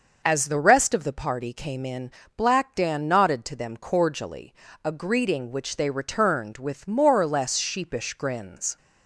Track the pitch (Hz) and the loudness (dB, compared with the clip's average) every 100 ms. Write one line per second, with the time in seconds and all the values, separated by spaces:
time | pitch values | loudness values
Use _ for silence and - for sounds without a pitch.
0 | _ _ 165 156 143 147 160 269 - 220 | _ _ 0 0 0 2 6 6 6 0
1 | 147 131 151 127 120 123 151 131 131 127 | -2 -4 -4 -4 -6 -8 -8 -6 -6 -6
2 | 123 - - - 226 262 - - 170 147 | -8 -14 -20 -2 2 2 0 -2 0 0
3 | 151 185 185 131 - 127 117 113 - 180 | 2 4 4 2 -4 -8 -8 -8 -2 2
4 | 165 143 95 71 - _ - - 156 156 | 2 0 -10 -10 -16 _ -20 -8 -8 -6
5 | 175 240 240 147 120 135 - - 147 135 | -2 0 0 -2 -4 -8 -6 -2 -2 -2
6 | 135 - 214 147 107 110 135 139 - 226 | -6 0 2 2 -4 -8 -8 -8 -4 4
7 | 294 240 160 147 127 - - 190 175 120 | 6 6 2 0 0 -2 -4 -6 -6 -6
8 | - - 139 120 95 - - - _ _ | -8 -6 -6 -6 -10 -8 -8 -8 _ _